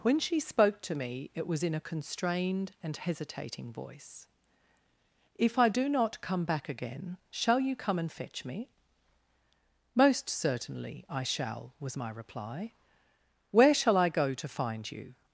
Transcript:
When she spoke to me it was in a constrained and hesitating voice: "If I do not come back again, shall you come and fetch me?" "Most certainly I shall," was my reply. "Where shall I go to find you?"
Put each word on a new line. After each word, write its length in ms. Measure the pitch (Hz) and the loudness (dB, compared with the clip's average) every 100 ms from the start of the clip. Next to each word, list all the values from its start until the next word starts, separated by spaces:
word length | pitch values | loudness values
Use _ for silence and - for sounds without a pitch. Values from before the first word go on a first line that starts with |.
When 140 | 233 302 | 4 2
she 220 | - 330 | 2 -2
spoke 420 | - - 208 202 | 0 4 4 4
to 140 | - | -6
me 340 | 147 123 127 139 | -4 -4 -6 -8
it 100 | 165 | -6
was 160 | - 156 | -2 0
in 140 | 175 | 0
a 40 | 156 | -2
constrained 920 | - 160 - - 180 180 185 190 190 - | -4 -6 -6 -4 -2 0 0 -2 -4 -6
and 160 | 160 147 | -8 -4
hesitating 720 | 180 160 151 - 135 - 123 | -4 -4 -6 -8 -8 -8 -10
voice: 560 | 113 131 135 - - - _ _ _ _ _ _ _ _ _ _ | -10 -10 -12 -18 -20 -20 _ _ _ _ _ _ _ _ _ _
"If 240 | - 233 254 | 0 0 4
I 100 | 233 | 4
do 180 | 240 277 | 4 2
not 340 | 285 226 - | 2 0 -2
come 220 | - 185 | -4 -2
back 240 | 165 156 - | 0 -2 -4
again, 500 | 123 120 123 175 180 _ | -8 -8 -8 -8 -10 _
shall 300 | - - 254 | -2 2 2
you 160 | 269 | 2
come 240 | 262 - 180 | -2 -2 -2
and 120 | 165 | -2
fetch 320 | - 127 - | -6 -10 -8
me?" 280 | 127 156 262 _ _ _ _ _ _ _ _ _ _ _ _ | -8 -8 -10 _ _ _ _ _ _ _ _ _ _ _ _
"Most 340 | 240 277 247 - | 6 6 6 -2
certainly 800 | - 156 123 - 127 120 131 - | -2 0 -2 -4 -8 -8 -10 -6
I 140 | 135 | -4
shall," 540 | 127 - 123 110 123 _ | -4 -2 -4 -6 -12 _
was 200 | 139 139 | -8 -6
my 120 | 113 | -8
reply. 640 | 110 113 123 107 139 226 _ _ _ _ _ _ _ _ | -8 -10 -8 -8 -8 -10 _ _ _ _ _ _ _ _
"Where 220 | 208 277 | 8 8
shall 240 | 294 240 190 | 8 4 4
I 100 | 175 | 4
go 260 | 160 139 | 2 0
to 140 | 127 143 | -2 -6
find 420 | - 123 110 107 | -4 -4 -4 -8
you?" 260 | 107 101 127 _ | -10 -12 -18 _